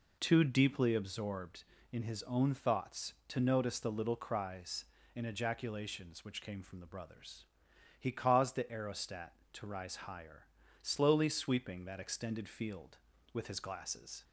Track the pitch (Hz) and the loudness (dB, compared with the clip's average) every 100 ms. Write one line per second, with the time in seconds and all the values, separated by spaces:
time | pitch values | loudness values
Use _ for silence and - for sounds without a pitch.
0 | _ _ - 165 151 127 139 139 123 113 | _ _ 6 6 8 6 6 6 4 4
1 | 95 113 104 98 87 - - - _ 120 | 0 -4 -4 -4 -8 -14 -20 -20 _ -6
2 | 110 110 - 123 135 131 127 104 - - | -4 -6 -2 2 2 4 2 2 0 -10
3 | - - - 135 127 131 123 - 117 107 | -12 -14 -6 0 4 4 2 -2 -4 -2
4 | 110 117 - 110 95 92 87 - - _ | -2 -2 -2 -2 -2 -8 -10 -10 -12 _
5 | _ 123 117 104 117 117 120 107 104 - | _ -6 -6 -2 -2 -2 -4 -4 -6 -8
6 | 90 - 107 - - 101 92 92 85 98 | -12 -14 -12 -12 -8 -8 -8 -12 -12 -12
7 | 80 - - - - _ _ _ - _ | -12 -16 -18 -18 -20 _ _ _ -20 _
8 | 131 - 131 127 135 - 120 113 104 98 | -4 2 6 8 6 0 -4 -4 -6 -6
9 | - 92 85 _ _ - 104 98 92 - | -8 -8 -10 _ _ -14 -8 -8 -8 -10
10 | - 90 80 73 _ _ _ _ - - | -10 -10 -12 -18 _ _ _ _ -6 4
11 | 143 156 156 - - 123 - 90 90 95 | 6 6 4 0 0 0 0 -10 -8 -10
12 | 95 - 117 110 101 - 113 95 71 - | -8 -6 -4 -6 -8 -6 -6 -6 -14 -20
13 | _ _ _ 120 110 95 95 90 - - | _ _ _ -8 -6 -8 -6 -8 -8 -12
14 | 60 - - | -12 -18 -16